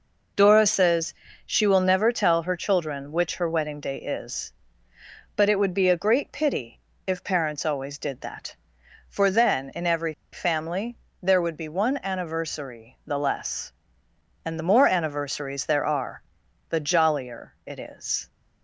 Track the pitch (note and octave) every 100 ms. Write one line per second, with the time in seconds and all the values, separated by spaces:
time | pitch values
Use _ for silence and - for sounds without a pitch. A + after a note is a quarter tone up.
0 | _ _ _ - G3+ G#3+ G#3 - F3+ E3+
1 | E3 - - - - - G#3 F#3+ F#3 F#3
2 | A3 A#3 F#3+ E3 E3 F3 - F#3 D#3+ C#3+
3 | C#3+ D#3+ F3 - E3+ D#3+ D3+ D3 C#3 C#3
4 | - C3 A#2 - - _ _ _ _ _
5 | - - - - G3+ G3+ G3 F3+ F#3 F3
6 | G#3 B3+ - - D4+ F3 A#2 - _ _
7 | - F#3 - F#3 D#3 D3+ D#3+ C#3+ C#3 C#3
8 | D3 B2+ A#2+ A#2 - - _ _ _ -
9 | _ - G3 F#3+ A#3 C#3 C3+ E3+ F3 E3
10 | E3 D3+ _ - F3 D#3+ D#3+ F3+ A#3 A#3
11 | _ _ F3 F#3 E3+ D#3 D#3 E3 A3+ C#4
12 | G3 F#3 E3+ E3 E3 - C#3 A#2 A2+ _
13 | - C#3+ C#3+ A2+ - - - _ _ _
14 | _ _ _ _ E3 D#3+ E3 A3 C4+ F3+
15 | D#3+ D3 C#3+ - C#3 C#3 - D3 - C#3+
16 | A#2+ - _ _ _ _ _ E3 D3 E3+
17 | D#3+ D3 B2 A#2 - _ - C3+ - -
18 | - - - _ _ _